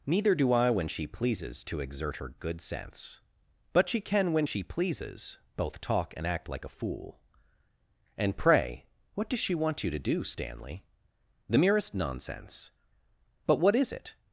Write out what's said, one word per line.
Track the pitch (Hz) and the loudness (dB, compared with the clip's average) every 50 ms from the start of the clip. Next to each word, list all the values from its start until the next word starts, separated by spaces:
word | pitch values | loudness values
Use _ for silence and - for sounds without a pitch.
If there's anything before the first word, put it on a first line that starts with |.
| _ | _
'Neither | 131 160 202 196 214 185 | 2 0 2 4 4 4
do | 147 139 123 | 4 4 4
I | 123 120 120 123 | 6 6 6 4
when | 117 98 80 | 4 2 0
she | 80 - - 78 | 0 -2 -4 -4
pleases | 71 - - 127 127 113 87 - 60 58 - - | -6 -4 -2 0 0 0 0 -2 -4 -6 -6 -6
to | - 85 76 | -4 -4 -4
exert | 69 67 69 69 78 76 69 | -4 -4 -4 -4 -4 -4 -4
her | - 67 65 65 _ | -6 -8 -10 -10 _
good | - 82 82 85 | -6 -6 -4 -2
sense | - - - 58 50 - - - - - - - _ _ _ _ _ _ _ _ _ _ | -4 -4 -4 -4 -8 -6 -4 -4 -4 -4 -6 -10 _ _ _ _ _ _ _ _ _ _
but | _ 170 185 | _ 2 2
she | - - 220 | 4 -2 -4
can, | - - 202 208 190 175 160 | -2 0 0 2 2 2 2
when | 160 156 | 2 0
she | - - 104 | 0 -2 -4
pleases, | 90 - - - 180 190 - - 64 53 50 50 - - - - _ _ _ | -6 -4 -2 -2 -2 0 -2 -4 -4 -6 -6 -6 -6 -6 -6 -12 _ _ _
both | - 90 76 - - | -4 -4 -4 -4 -8
talk | - - 117 95 85 - - | -2 0 0 0 0 -2 -6
and | - 80 | -4 -2
act | 87 87 80 - - | -2 -2 -2 -4 -6
like | 69 65 - | -8 -6 -8
a | - - | -12 -8
fool.' | - 120 101 71 50 - - - _ _ _ _ _ _ _ _ _ _ _ _ _ _ _ _ _ _ _ _ | -4 -4 -4 -4 -4 -8 -12 -14 _ _ _ _ _ _ _ _ _ _ _ _ _ _ _ _ _ _ _ _
'And | - 104 98 98 | -2 0 0 0
pray, | - - 165 160 107 69 62 62 65 - _ _ _ _ _ _ | 2 4 4 4 4 2 -2 -8 -12 -16 _ _ _ _ _ _
what | 196 220 - | -6 -4 -2
does | 262 233 | -2 -2
she | - - 180 | 0 0 0
want | 156 156 160 151 - | 0 0 -2 -2 -2
you | - 87 | -2 -2
to | 73 73 | -2 -2
do, | 69 113 156 185 | -2 0 0 0
Stanley?' | - - - - 71 58 58 57 57 67 80 95 _ _ _ _ _ _ _ _ _ _ _ _ _ - | 0 -2 -2 -4 -4 -6 -8 -10 -10 -10 -10 -12 _ _ _ _ _ _ _ _ _ _ _ _ _ 2
'The | 104 | 4
merest | 139 170 190 208 214 202 - - | 4 6 6 4 2 0 0 0
nonsense.' | 95 85 69 64 - - - - 50 - - - - - - _ _ _ _ _ _ _ _ _ _ _ _ _ _ _ | -2 -2 -2 -2 -4 -4 -6 -6 -10 -6 -6 -4 -6 -6 -8 _ _ _ _ _ _ _ _ _ _ _ _ _ _ _
'But | - 123 127 | 2 2 6
what | 165 196 202 | 6 4 6
is | 254 277 - - | 6 2 2 0
it?' | - - - - _ _ _ | -4 -10 -14 -16 _ _ _